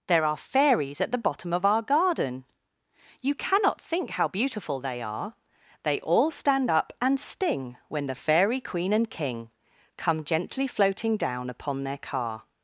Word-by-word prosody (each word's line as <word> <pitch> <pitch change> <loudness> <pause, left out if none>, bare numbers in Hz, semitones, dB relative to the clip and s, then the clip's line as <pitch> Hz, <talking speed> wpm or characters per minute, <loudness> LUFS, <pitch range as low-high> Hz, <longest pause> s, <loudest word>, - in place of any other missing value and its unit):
There 165 -4 +4
are 150 0 +1
fairies 250 - +2
at - - 0
the 250 - +1
bottom 180 -6 -2
of 180 +2 +1
our 210 +3 +5
garden! 250 - +1 0.8
You 280 +2 0
cannot 395 +6 +2
think 340 +2 -3
how - - +1
beautiful 200 - -2
they 125 -2 -4
are; 115 - -6 0.5
They - - +1
all 320 - +3
stand 270 -4 +2
up 160 - +2
and 265 +2 +3
sting 135 - -1
when 145 -2 -3
the 130 - -3
Fairy 190 - +3
Queen 180 -2 -2
and 225 +1 +2
King 120 - -5 0.5
Come 160 -2 0
gently 175 - -1
floating 215 0 +1
down 125 -9 -3
upon 135 +2 -5
their 135 +1 -4
car. 115 -6 -4
175 Hz, 165 wpm, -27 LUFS, -, 0.8 s, our